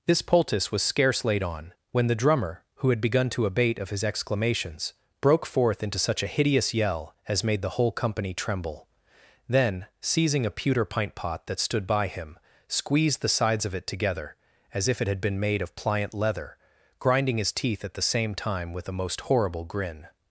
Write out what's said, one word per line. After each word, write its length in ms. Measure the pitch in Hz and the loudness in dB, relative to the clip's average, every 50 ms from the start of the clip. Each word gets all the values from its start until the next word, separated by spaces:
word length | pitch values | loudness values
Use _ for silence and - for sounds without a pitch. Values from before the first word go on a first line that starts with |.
| _ | _
This 160 | - 170 - - | 4 2 2 4
poultice 480 | - - 175 - - 117 98 - - | 4 4 4 6 4 0 0 0 0
was 100 | - 98 | -2 -2
scarce 420 | - - - - 135 131 117 - - | -2 0 2 4 4 4 2 2 0
laid 200 | 117 104 101 92 | 2 2 2 0
on, 300 | 87 82 78 80 87 - _ _ _ | -2 -4 -8 -12 -14 -18 _ _ _
when 160 | - 123 120 | 0 2 2
the 80 | 117 120 | 2 2
drummer, 480 | 107 120 147 156 139 98 82 82 - _ _ _ | 4 4 4 4 4 2 -2 -6 -10 _ _ _
who 140 | - - 131 | 0 2 2
had 120 | 123 110 | 2 2
begun 280 | 107 113 107 127 127 123 | 0 2 2 2 2 2
to 140 | - - 110 | 0 0 0
abate 320 | 98 92 123 123 117 113 | 2 2 2 2 2 2
of 140 | - 98 - | -2 -4 -4
his 120 | 107 98 110 | -4 -2 -2
exclamations, 880 | 107 - - - - 107 101 110 120 117 - - 85 80 80 - - - _ _ _ _ _ | -2 -2 -4 -4 -2 -2 0 2 0 0 0 -4 -8 -8 -8 -10 -10 -10 _ _ _ _ _
broke 240 | - 139 151 160 - | 4 4 4 4 0
forth 380 | - - 139 123 113 101 - 110 | -2 0 2 2 2 2 0 -4
into 160 | 101 - 98 | -4 -2 -2
such 240 | - - 110 - 101 | -2 0 0 -2 -4
a 40 | |
hideous 460 | 95 - - 147 147 139 127 - - - | -4 0 0 2 4 4 2 2 2 0
yell 420 | 113 110 98 85 80 78 - _ _ _ | 0 2 2 0 -2 -6 -10 _ _ _
as 160 | - 107 92 - | -2 -2 0 2
made 180 | 113 107 101 | 0 0 0
the 140 | 95 95 - | -2 -4 0
whole 160 | - 120 117 | 0 0 0
company 420 | - - - 117 107 - 101 95 90 | 0 0 -2 -2 -2 -2 -4 -4 -6
tremble, 540 | - - - 101 92 85 80 76 - - _ _ _ _ _ _ - - - _ _ _ | -4 -4 -2 -2 -2 -4 -6 -8 -8 -16 _ _ _ _ _ _ -20 -20 -20 _ _ _
then, 380 | - 117 135 131 110 95 90 92 - _ _ | 2 4 4 4 4 0 -2 -8 -12 _ _
seizing 460 | - - - 160 165 156 143 143 120 | -4 -2 0 2 2 2 2 0 0
a 60 | 104 | -2
pewter 340 | - - - 139 131 120 107 | -4 -2 0 2 2 2 0
pint 280 | - - 113 107 - - | 0 0 -4 -4 -4 -6
pot 320 | - - 87 82 - _ | -6 -6 -4 -4 -6 _
that 140 | - 98 - | -8 -4 -4
stood 260 | - - - 110 95 | -2 -2 -2 -2 0
by 220 | 92 107 104 104 | 0 0 0 0
him, 320 | 95 - 92 82 78 80 - _ _ _ _ _ | -2 -4 -8 -10 -10 -14 -20 _ _ _ _ _
squeezed 540 | _ - - - - 139 156 156 156 131 - | _ -6 -6 -2 0 2 2 2 2 0 0
the 80 | - 110 | -2 -2
sides 360 | - - 120 110 113 107 104 | 0 2 2 2 2 0 -2
of 100 | 101 90 | -4 -4
it 100 | 90 - | -6 -6
together, 520 | - - 92 104 98 87 85 76 71 - _ _ _ _ _ _ _ - | -8 -4 -2 -2 -2 -2 -4 -8 -10 -14 _ _ _ _ _ _ _ -4
as 140 | 101 98 | -2 0
if 140 | 127 120 - | 0 0 0
it 60 | 117 | 0
had 140 | 98 98 95 | -2 0 0
been 180 | 101 101 98 98 | -2 -2 -2 0
made 220 | 101 104 104 101 | 0 0 0 0
of 140 | 90 - _ | -2 -6 _
pliant 380 | - - 110 104 104 104 98 - | -4 -2 0 0 0 -2 -2 -2
leather, 440 | 101 107 110 98 87 73 - - _ _ _ _ _ _ _ _ _ | -2 0 0 0 -2 -8 -10 -14 _ _ _ _ _ _ _ _ _
grinding 380 | - 131 127 135 139 131 120 | 2 2 2 4 2 2 0
his 140 | 113 101 - | 0 0 -2
teeth 320 | - - - 127 107 - - | -2 0 0 0 -2 -2 -6
at 100 | 95 - | -8 -4
the 80 | 101 | -4
same 320 | - - - 117 113 110 101 | -2 0 0 0 0 0 -4
time 400 | - - 110 101 90 85 85 85 | -4 -4 -4 -2 -2 -4 -6 -6
with 160 | 90 - - | -6 -6 -6
a 40 | 92 | -4
most 280 | 92 92 90 - - | -4 -4 -4 -4 -8
horrible 440 | - - 139 123 104 90 82 82 85 | -2 2 2 2 2 0 -2 -6 -8
grin. 420 | 82 - 101 95 87 80 78 82 - _ _ _ _ | -6 -4 -4 -4 -4 -6 -12 -18 -20 _ _ _ _